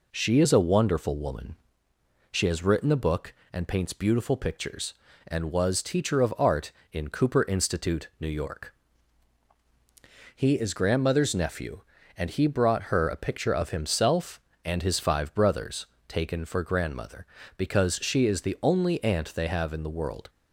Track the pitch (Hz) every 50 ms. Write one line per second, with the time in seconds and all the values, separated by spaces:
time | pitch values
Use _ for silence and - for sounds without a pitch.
0 | _ _ - - - - 113 139 165 151 147 110 87 82 95 104 113 104 85 78
1 | - 87 73 73 73 71 65 58 64 - 82 _ _ _ _ _ _ _ _ _
2 | _ _ _ _ _ _ - - 104 87 85 80 85 95 104 - - 147 151 135
3 | 110 82 82 90 - - _ _ _ _ - 90 87 - - 95 90 - - _
4 | 95 104 117 120 - - 135 - - 85 - _ - - - - - - - _
5 | _ - - _ _ - 80 82 82 78 85 90 90 92 92 - - - - 180
6 | - - 147 135 127 107 - - 139 123 80 76 - - _ _ _ _ - 80
7 | 76 76 - - 131 127 - 143 - - 95 92 - - - 87 - 92 85 78
8 | - - _ _ 80 78 76 73 71 67 - - - - _ _ _ _ _ _
9 | _ _ _ _ _ _ _ _ _ _ _ _ _ _ _ _ _ _ _ -
10 | - - - - - - _ - 131 135 143 - 113 101 - - 92 95 117 135
11 | 135 135 131 147 147 - - 92 82 76 - - 62 57 - - _ _ _ _
12 | - - - - 90 82 - - 147 156 143 123 120 113 113 - 98 - - 87
13 | 80 76 - - - - 135 - - 117 64 71 85 - - 82 76 - - -
14 | 110 120 160 180 - - - - _ _ _ _ _ 82 87 87 82 92 85 -
15 | - 87 78 73 73 71 _ 104 104 101 85 60 53 - - - - _ _ _
16 | _ - - - 82 - 87 85 80 - - 92 85 - 92 90 87 78 69 62
17 | 55 55 - - - _ - - - - _ - 95 - - 104 95 90 - -
18 | - - - 135 127 110 101 87 - 98 - _ - 135 180 185 180 180 170 -
19 | - 113 98 82 78 - - 85 82 80 92 85 82 78 78 78 78 78 80 82
20 | 78 67 - - - - _ _ _ _